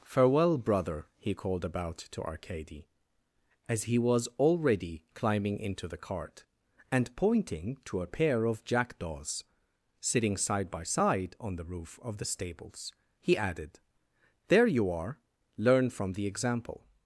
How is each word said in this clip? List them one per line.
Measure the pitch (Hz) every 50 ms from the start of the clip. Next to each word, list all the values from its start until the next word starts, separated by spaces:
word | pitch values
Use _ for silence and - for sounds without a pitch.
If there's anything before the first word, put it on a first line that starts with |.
| -
"Farewell, | - - 135 127 127 135 151 170 175 165
brother," | 135 110 113 104 95 85 90 80 78 - _ _ _
he | - 110 95
called | - - 98 92 90 90
about | 90 85 92 87 82 85 -
to | - - - - -
Arkady, | - 82 - - - 95 80 76 - 78 76 - _ _ _ _ _ _ _ _ _ _ _ _ _ _ _ _ -
as | 117 110 -
he | 113 120 120
was | 117 120 123 120 117 - _ -
already | 135 156 175 170 156 139 110 90 92 85 82 80 _ _ _
climbing | - - 110 104 104 101 104 101 104
into | 107 101 92 - -
the | 85 -
cart, | - - - 98 87 78 - _ - - _ _ _ _ _ _ _ - _
and | 139 131 120 - -
pointing | - 185 208 233 226 185 - 95 78 87 - 139 - _
to | - - 92
a | 87
pair | - - - 160 156 127 113 110
of | 117 113 113 _
jackdaws, | - 120 120 123 - - _ 87 82 76 71 71 - - - - _ _ _ _ _ _ _ _ _ _ _
sitting | - - - 123 107 104 98
side | - - - 104 101 98 90
by | - 85
side | 87 - - - 202 208 139 98 92 90 - _
on | 117 104 92
the | 85 85
roof | 82 90 87 82 - - -
of | - 123 107
the | 107 120
stables, | - - - 98 87 82 - - - - - - - _ _ _ _ _ _
he | _ - 175
added, | - 107 95 85 82 78 73 - - _ _ _ _ _ _ _ _ _ _ _ _ _ _
"There | 165 214 -
you | 226 156 120 101 92
are! | 85 82 82 - 147 _ _ _ _ _ _ _ _
Learn | - 104 120 131 131 127 120
from | - - 104 92
the | 95 101 101
example." | 101 98 - - 120 120 117 117 - - - _ _ _ _ _